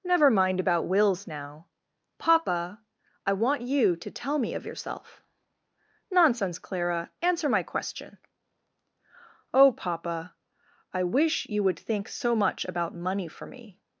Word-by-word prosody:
"Never 355 -5 +5
mind 185 -5 +2
about 175 -2 +1
wills 200 0 +2
now, 150 +1 -9 0.5
papa. 210 - +1 0.4
I 195 - +2
want 235 +7 +1
you 245 -7 +2
to 165 - -9
tell 290 +4 -2
me 240 - -1
of - - -6
yourself." - - -8 0.9
"Nonsense, 240 - +3
Clara. 175 -2 -3
Answer 340 -4 +1
my - - +2
question." - - -6 1.4
"Oh, 270 +1 +8
papa, 170 -4 -5 0.6
I 185 -1 0
wish 295 - +1
you 210 -1 0
would 185 -4 +1
think 210 -1 -3
so 240 -3 -1
much 215 - +1
about 175 -2 -3
money 185 +1 -3
for - - -11
me." 230 -7 -15
195 Hz, 135 wpm, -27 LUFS, 175-260 Hz, 1.4 s, Oh